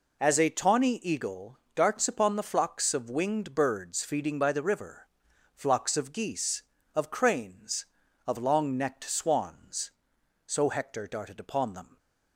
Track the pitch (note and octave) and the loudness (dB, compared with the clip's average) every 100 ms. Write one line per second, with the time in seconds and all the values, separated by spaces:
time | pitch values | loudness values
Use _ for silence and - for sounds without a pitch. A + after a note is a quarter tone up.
0 | _ _ C#3+ D3 D#3+ - F#3 A#3 B3+ A#3 | _ _ 2 4 2 4 4 4 4 0
1 | F3 D3 A2+ F#2 G#2 C3+ _ - F#3 G#3+ | -2 -2 -2 -6 -14 -18 _ 2 2 2
2 | - - G#3 G#3 G3+ F3 D#3+ - - C#3+ | -4 2 2 2 0 0 0 0 -2 -2
3 | A#2 C3 F#3+ G#3+ E3+ C3+ C#3+ G#2 F2+ - | -2 -2 0 -2 -2 2 2 2 -4 -8
4 | - D3 D3 D3 C#3 C#3+ D#3 G3+ F#2 - | -4 -2 -2 0 0 2 0 -2 -4 -16
5 | - _ _ _ _ _ C#3+ B2 - D#3 | -20 _ _ _ _ _ 2 2 2 -2
6 | C3+ F3+ G#3 F#2 - - _ _ _ D#3 | -2 -4 -4 -4 -4 -4 _ _ _ -4
7 | D3 - B3 D#3 G#2 F#2 G#2+ - - _ | -2 2 2 2 -6 -16 -8 -8 -8 _
8 | _ _ - A#2+ B2+ D3+ D3 B2+ C3+ - | _ _ -4 -2 2 2 2 -2 -4 -6
9 | - - D#3+ C#3 F2+ D#2+ - - - _ | -6 -2 2 2 0 -12 -12 -10 -10 _
10 | _ _ _ _ - - D3 D3 - A2+ | _ _ _ _ -6 0 0 0 -6 -10
11 | G2+ A2 G2+ F#2+ - C#3 B2 F#2 F2+ _ | -8 -8 -10 -14 -4 -2 -2 -4 -16 _
12 | _ _ _ | _ _ _